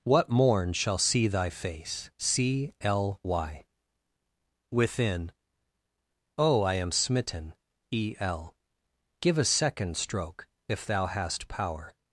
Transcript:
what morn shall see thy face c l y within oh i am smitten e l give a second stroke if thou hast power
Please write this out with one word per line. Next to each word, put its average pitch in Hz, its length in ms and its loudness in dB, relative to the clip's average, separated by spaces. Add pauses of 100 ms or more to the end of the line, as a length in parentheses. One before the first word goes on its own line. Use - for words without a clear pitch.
what 139 280 4
morn 113 420 4
shall 95 240 0
see 117 300 2
thy 92 240 0
face - 640 -8
c 131 640 -2
l 101 420 0
y 82 440 -4 (1040)
within 110 640 0 (1040)
oh 147 260 4
i 95 120 2
am 90 180 0
smitten 87 600 -2 (380)
e 110 300 -2
l 85 340 -4 (640)
give 170 180 2
a 147 60 4
second 107 540 0
stroke - 500 -6 (220)
if 104 160 -4
thou 98 220 0
hast 92 420 -6
power 82 460 -6 (180)